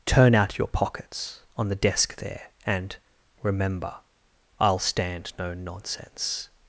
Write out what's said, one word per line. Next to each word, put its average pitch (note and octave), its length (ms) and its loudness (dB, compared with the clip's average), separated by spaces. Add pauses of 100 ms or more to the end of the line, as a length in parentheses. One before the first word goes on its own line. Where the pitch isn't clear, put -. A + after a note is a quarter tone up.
Turn B2+ 300 8
out G#2 220 2
your - 100 -2
pockets - 720 -6 (140)
on G#2+ 140 -2
the G2 60 0
desk - 420 0
there - 320 -12 (160)
and, F#2+ 300 -2 (460)
remember, G2 520 -2 (640)
I'll G2 200 4
stand F2+ 600 -2
no F2 160 -4
nonsense!" - 960 -8 (200)